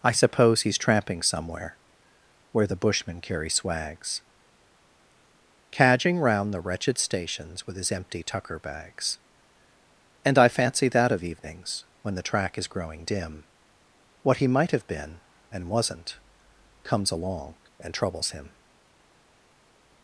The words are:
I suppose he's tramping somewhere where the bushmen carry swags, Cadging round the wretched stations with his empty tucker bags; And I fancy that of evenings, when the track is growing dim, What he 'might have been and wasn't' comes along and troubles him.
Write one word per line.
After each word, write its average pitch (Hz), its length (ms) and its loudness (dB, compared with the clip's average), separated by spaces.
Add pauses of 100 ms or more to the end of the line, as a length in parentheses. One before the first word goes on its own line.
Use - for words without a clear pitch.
I 123 80 6
suppose 117 520 6
he's 101 160 0
tramping 104 420 2
somewhere 82 560 -4 (720)
where 107 160 2
the 92 80 -2
bushmen 87 460 0
carry 82 300 -4
swags, 80 720 -4 (1500)
Cadging 131 480 4
round 104 360 2
the 92 60 -4
wretched 92 380 -2
stations 85 680 -6
with 92 120 -10
his 95 160 -2
empty 90 300 -8
tucker - 340 -8
bags; - 600 -8 (1040)
And 135 140 6
I 120 100 10
fancy 127 400 2
that 120 220 4
of 90 120 -2
evenings, 85 600 -10 (160)
when 101 140 -4
the 90 80 -6
track 98 340 -2
is 98 100 -6
growing 82 380 -10
dim, 82 420 -6 (760)
What 131 140 4
he 139 100 2
'might 131 240 2
have 127 160 -2
been 78 340 -8 (300)
and 90 180 -8
wasn't' 98 480 -2 (640)
comes 101 300 0
along 82 460 -6 (220)
and - 140 -12
troubles 85 380 -2
him. 78 240 -14 (1500)